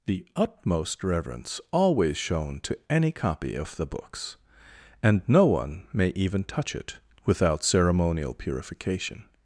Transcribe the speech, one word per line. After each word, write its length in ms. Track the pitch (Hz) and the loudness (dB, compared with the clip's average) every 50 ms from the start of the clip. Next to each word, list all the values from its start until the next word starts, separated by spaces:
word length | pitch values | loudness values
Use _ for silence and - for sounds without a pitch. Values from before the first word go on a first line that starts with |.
| _ | _
The 200 | - 98 90 - _ _ | -2 -2 -2 -4 _ _
utmost 680 | 170 214 226 - _ _ - 87 82 80 - - - - | -2 -2 -2 -2 _ _ 0 0 0 0 -4 -6 -4 -2
reverence 580 | 92 87 85 80 64 60 60 64 - - - - _ | 0 0 0 -2 -4 -10 -10 -10 -12 -12 -12 -10 _
always 460 | - 175 190 190 160 117 87 78 73 | 0 2 2 4 4 4 2 2 0
shown 420 | - - - 90 80 78 71 69 - | -2 -2 -2 -2 -2 -2 -4 -8 -10
to 160 | - - - - _ - | -6 -8 -8 -8 _ 0
any 220 | 151 160 80 160 | 0 2 2 0
copy 440 | - - - 95 78 - - 64 52 | -2 -2 -2 -2 -2 -2 -6 -6 -6
of 200 | 64 78 - - | -6 -8 -8 -6
the 100 | - 82 | -6 -6
books, 520 | 67 - - - - - - - - - _ _ _ _ - - - - - - - - - - | -6 -6 -10 -10 -10 -12 -12 -10 -12 -12 _ _ _ _ -20 -20 -20 -20 -20 -20 -20 -10 2 4
and 180 | 110 107 95 - | 4 4 4 4
no 180 | - 127 185 202 | 4 6 6 6
one 420 | 147 92 69 58 73 76 92 - - - | 6 4 2 0 -4 -8 -12 -12 -6 0
may 160 | - 92 92 | 0 0 2
even 340 | - 95 95 90 95 95 95 | 2 0 -2 0 0 -2 -4
touch 320 | - - - 139 - - | -4 -6 -6 -6 -4 -6
it 240 | - - - - - _ _ _ - _ | -8 -10 -12 -16 -18 _ _ _ -4 _
without 380 | - 95 - 92 82 78 76 - | 0 2 4 4 2 2 2 0
ceremonial 720 | - - 95 87 87 87 87 85 85 82 80 73 64 62 | 2 4 4 4 6 4 4 2 2 0 -2 -4 -6 -8
purification. 920 | - - - 67 65 - - 87 _ - 95 92 92 - - - - - _ _ _ _ | -6 -6 -6 -4 -6 -6 -8 -12 _ -4 -4 -4 -4 -4 -8 -10 -12 -18 _ _ _ _